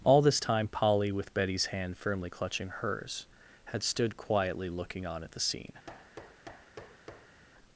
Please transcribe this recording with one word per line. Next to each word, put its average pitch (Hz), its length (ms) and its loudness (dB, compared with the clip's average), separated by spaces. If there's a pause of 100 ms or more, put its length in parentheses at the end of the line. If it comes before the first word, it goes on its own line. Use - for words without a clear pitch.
All 143 200 8
this 143 180 4
time 110 280 0
Polly, 104 440 4
with 98 220 -4
Betty's 95 320 0
hand 92 320 -6
firmly 92 320 -2
clutching 95 400 -6 (140)
hers, - 440 -6 (460)
had 110 100 -2
stood 117 340 0
quietly 95 520 0
looking 87 380 -6
on 82 180 -6
at - 80 -14
the - 100 -10
scene. - 320 -4 (2000)